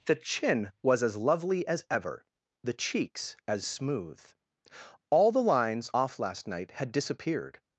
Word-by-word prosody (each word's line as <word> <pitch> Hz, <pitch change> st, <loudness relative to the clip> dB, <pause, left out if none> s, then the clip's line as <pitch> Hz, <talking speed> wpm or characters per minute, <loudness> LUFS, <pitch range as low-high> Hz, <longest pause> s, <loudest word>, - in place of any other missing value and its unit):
The -, -, +4 dB
chin 105 Hz, -3 st, 0 dB
was 130 Hz, -2 st, +4 dB
as 115 Hz, -3 st, +1 dB
lovely 175 Hz, -, +1 dB
as 165 Hz, 0 st, -1 dB
ever, -, -, -3 dB, 0.4 s
the -, -, -2 dB
cheeks -, -, -3 dB
as 100 Hz, -2 st, -2 dB
smooth. 135 Hz, -, -4 dB, 0.9 s
All 215 Hz, +3 st, +8 dB
the 260 Hz, -, +4 dB
lines 115 Hz, -, +2 dB
off 130 Hz, +1 st, +1 dB
last 95 Hz, 0 st, -5 dB
night 90 Hz, +1 st, -7 dB
had 135 Hz, -3 st, -5 dB
disappeared. 145 Hz, -, -3 dB
125 Hz, 145 wpm, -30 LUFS, 105-160 Hz, 0.9 s, All